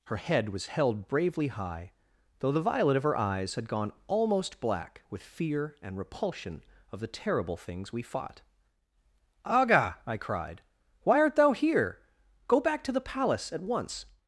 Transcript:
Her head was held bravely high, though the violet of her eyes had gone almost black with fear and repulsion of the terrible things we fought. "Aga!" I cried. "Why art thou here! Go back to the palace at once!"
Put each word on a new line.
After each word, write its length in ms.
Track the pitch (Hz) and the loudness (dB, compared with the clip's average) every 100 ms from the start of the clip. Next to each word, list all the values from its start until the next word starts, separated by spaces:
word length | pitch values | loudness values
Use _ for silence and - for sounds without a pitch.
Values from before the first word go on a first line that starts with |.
Her 120 | - 107 | -6 -6
head 320 | - 147 107 | 2 2 2
was 180 | 98 - | -4 -4
held 400 | - 135 107 98 | 0 2 0 -2
bravely 400 | 139 175 165 143 | 0 0 0 -2
high, 440 | 110 92 82 90 _ _ _ _ _ | -2 -6 -8 -12 _ _ _ _ _
though 120 | 131 | 0
the 100 | 147 | 2
violet 360 | 185 - 160 135 | 0 2 4 4
of 60 | |
her 120 | 147 | 2
eyes 400 | - 101 95 95 | 0 0 0 -2
had 140 | - 113 | -4 -4
gone 240 | 107 104 - - | -2 -2 -6 -4
almost 520 | 208 226 196 185 - | 0 2 0 -2 -4
black 420 | 117 90 80 - _ | -2 -2 -4 -16 _
with 120 | 101 | -12
fear 540 | - - 160 147 151 147 | -12 -4 -2 -2 -4 -8
and 160 | 98 95 | -10 -8
repulsion 680 | 92 - 202 - 95 76 - - _ | -8 -4 -4 -4 -10 -10 -14 -20 _
of 80 | 98 | -10
the 80 | 110 | -8
terrible 500 | - 214 151 87 85 | -6 -2 0 -2 -6
things 360 | - 87 98 | -8 -10 -8
we 80 | 117 | -8
fought. 400 | 120 135 - - _ _ _ _ _ _ _ _ _ _ | -6 -8 -8 -14 _ _ _ _ _ _ _ _ _ _
"Aga!" 540 | - 240 247 180 104 - - | 0 2 6 6 4 -6 -8
I 100 | 110 | -8
cried. 440 | - 98 78 85 _ _ _ _ | -4 -4 -4 -12 _ _ _ _
"Why 160 | 180 269 | 4 6
art 160 | 302 | 6
thou 160 | - 294 | 6 6
here! 480 | 247 311 254 95 - _ _ _ _ - | 6 2 2 0 -4 _ _ _ _ 2
Go 140 | 240 | 2
back 220 | 311 302 | 4 -2
to 60 | - | -2
the 80 | 254 | -4
palace 500 | - 262 247 117 - | -4 -2 0 0 -2
at 100 | 165 | -8
once!" 440 | 190 226 - - - _ | -4 -4 -4 -10 -14 _